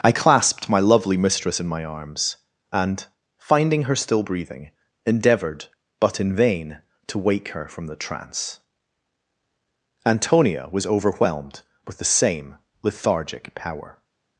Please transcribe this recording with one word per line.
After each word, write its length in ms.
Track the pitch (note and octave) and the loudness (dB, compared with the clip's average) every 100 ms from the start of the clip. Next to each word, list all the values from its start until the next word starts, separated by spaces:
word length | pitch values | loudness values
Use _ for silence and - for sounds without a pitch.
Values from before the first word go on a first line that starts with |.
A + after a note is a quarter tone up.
I 80 | A2+ | 4
clasped 600 | A#2 E3 C3+ - - - | 4 4 6 2 -4 0
my 100 | G2+ | 2
lovely 380 | G2+ A2+ G2 F#2 | 4 4 4 0
mistress 420 | F#2+ - F2+ - | 0 0 -4 -4
in 80 | F2 | -6
my 160 | E2 | -6
arms, 540 | D#2+ D#2 D2 D2+ - - _ _ _ | -8 -10 -12 -6 -6 -8 _ _ _
and, 340 | G2+ F#2 F#2+ - _ _ _ | -2 -2 -2 -8 _ _ _
finding 460 | - D3 D#3 D3+ | 2 2 4 0
her 140 | C3+ C3 | 0 -2
still 260 | - A2 | 0 0
breathing, 520 | G2 F2+ E2 C2+ D2 _ _ _ - | 0 -6 -6 -12 -16 _ _ _ -2
endeavoured, 600 | A2+ A#2+ A2+ E2 D2+ - _ _ _ | 2 4 2 -2 -8 -18 _ _ _
but 200 | G#2 - | 0 0
in 160 | G2 F#2+ | -2 2
vain, 420 | A#2+ F2+ D#2 D#2 _ _ - | 0 0 -8 -14 _ _ -8
to 120 | G#2+ | -2
wake 320 | F#2+ G2 G2 | 0 0 -4
her 180 | E2 D2+ | -12 -12
from 180 | - D#2+ | -10 -12
the 80 | |
trance 640 | D2+ - D#2+ C2 - - - _ _ _ _ _ _ _ _ _ _ _ _ _ _ | -10 -10 -10 -10 -10 -10 -14 _ _ _ _ _ _ _ _ _ _ _ _ _ _
Antonia 640 | A2+ A2+ - E3 B2+ C#2+ C#2 | 2 2 4 6 6 0 -4
was 160 | F#2+ F#2+ | -4 2
overwhelmed 760 | G#2 G2+ - G2+ D2+ C#2 - _ _ - | 2 2 2 0 0 -10 -18 _ _ -16
with 120 | - | -6
the 60 | |
same 520 | - - A#2 D#2+ C#2 C#2 _ _ | -2 2 2 0 -10 -20 _ _
lethargic 720 | G#2 - A2+ E2+ D#2 A#1 - | -6 -2 0 0 -4 -12 -14
power. 440 | - F2 D2+ - - _ _ _ | -12 -10 -10 -14 -20 _ _ _